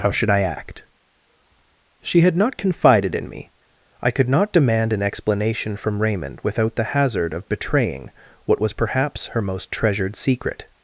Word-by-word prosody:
How 105 - +2
should 105 +1 +1
I 100 0 +4
act? 90 -8 -6 1.2
She 170 - +3
had 180 0 +5
not 210 +8 +1
confided 125 - +4
in - - -4
me; - - -14 0.5
I 125 - +2
could 130 +1 +1
not 195 +11 +2
demand 115 -9 +3
an 100 -2 -1
explanation 105 +1 -2
from 105 0 -4
Raymond 95 -11 -2
without 110 0 -1
the 115 +5 -2
hazard 110 - 0
of - - -9
betraying 65 0 -1 0.4
what - - +1
was 110 -1 +1
perhaps 130 +6 -2
her 115 - +1
most 95 -1 -5
treasured 100 -2 -1
secret. 130 -2 -2
110 Hz, 165 wpm, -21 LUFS, 100-130 Hz, 1.2 s, had